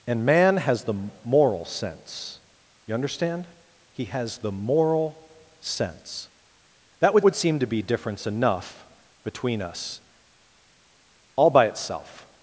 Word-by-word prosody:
And 120 -1 -1
man 180 +7 +6
has 130 - 0
the 110 - -3 0.3
Moral 130 - +3
Sense. - - -9 0.5
You 110 - -6
understand? 155 +8 -3 0.4
He 130 - -7
has 125 -2 -6
the 105 -3 -5
moral 155 +9 +1 0.4
Sense. - - -6 0.7
That 200 - +5
would 210 -1 +6
would 200 -1 +6
seem 160 -3 +1
to 125 - 0
be 110 -2 -2
difference 110 -4 -4
enough 110 -3 -2 0.4
between 120 -4 -4
us, 85 -2 -8 1.3
all - - +7
by - - +8
itself." - - -8
125 Hz, 125 wpm, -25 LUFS, 110-160 Hz, 1.3 s, by